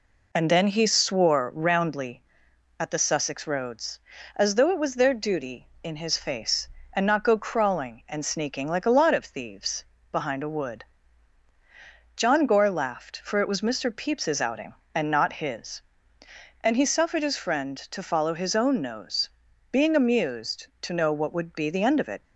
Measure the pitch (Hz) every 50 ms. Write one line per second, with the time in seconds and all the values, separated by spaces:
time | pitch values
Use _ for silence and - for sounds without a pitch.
0 | _ _ _ _ _ _ _ 170 165 156 175 175 196 208 196 220 226 208 - -
1 | - - 196 185 180 165 151 139 123 120 - 156 156 175 175 170 170 160 139 139
2 | 135 123 120 - _ _ _ _ _ _ _ _ _ _ _ _ 165 - - 160
3 | - - 160 143 - - 143 - - 160 147 135 127 123 120 - - - - -
4 | _ _ - - - - - - 208 208 202 214 269 339 381 302 302 285 254 247
5 | 247 269 269 220 - 214 190 160 127 127 127 117 - _ - - - 170 160 151
6 | 165 160 - - - 165 135 - - - - - - - - - - - - 196
7 | 196 208 208 208 - 240 226 208 - - - 233 214 202 185 160 135 123 110 117
8 | _ - 151 151 147 - - 165 151 139 - 135 135 151 170 180 - - 240 269
9 | 311 330 247 139 - - _ 139 123 110 98 101 - - - - - _ _ _
10 | _ _ - 165 147 151 139 135 147 151 156 151 139 127 113 135 - _ _ _
11 | _ _ _ _ _ _ _ _ _ _ _ _ _ _ - - - - - _
12 | _ _ _ - - 233 269 320 302 - 214 202 208 208 185 160 139 127 123 -
13 | - - - - - - - 208 202 - 202 185 214 226 262 - - 247 - -
14 | - 294 302 - - 165 147 131 131 117 117 107 101 104 - _ _ _ _ 165
15 | 151 151 151 147 151 175 - - 160 143 117 107 - - - - _ _ _ _
16 | _ _ _ _ - - - - - - _ _ - 226 233 240 285 - - -
17 | 320 330 - 320 294 294 269 - - 185 160 147 135 139 135 - - - - 196
18 | 185 - 175 160 151 160 165 156 185 180 - 214 240 277 277 202 139 123 113 107
19 | 95 - - - - - _ _ _ _ _ _ _ _ - 254 302 320 311 302
20 | 254 240 240 233 180 135 123 113 110 - - - - _ _ _ - - 175 170
21 | 165 151 151 147 156 147 - 170 170 165 _ - 151 151 165 185 202 247 311 277
22 | - - 101 92 _ _ _